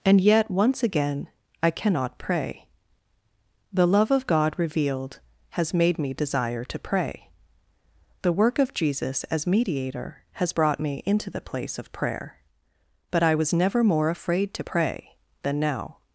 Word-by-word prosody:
And 195 0 +8
yet 215 +3 +5
once 230 +8 +2
again, 145 -9 0 0.3
I 165 0 +4
cannot 165 - -1
pray. - - -3 1.1
The 180 -1 +4
love 205 +5 +4
of 270 -1 +2
God 155 -2 +2
revealed 145 -6 -2 0.3
has 170 0 -2
made 170 -1 +3
me 140 -3 -2
desire 125 -5 -2
to - - -7
pray. - - -3 0.9
The 180 - +3
work 220 +10 +2
of 275 -1 +2
Jesus 140 -3 -1
as 160 0 -3
Mediator 170 - -1
has 180 -1 -1
brought 155 -4 +2
me 145 -2 -4
into 210 +1 0
the - - -6
place - - -6
of - - -11
prayer, - - -5 0.7
but 170 -1 +2
I 160 -1 +5
was 155 0 +1
never 190 +7 +3
more 160 -7 +4
afraid 175 +4 -1
to - - -4
pray 170 -3 -2 0.3
than 140 +1 -1
now. 150 -3 -3
165 Hz, 155 wpm, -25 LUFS, 145-195 Hz, 1.1 s, And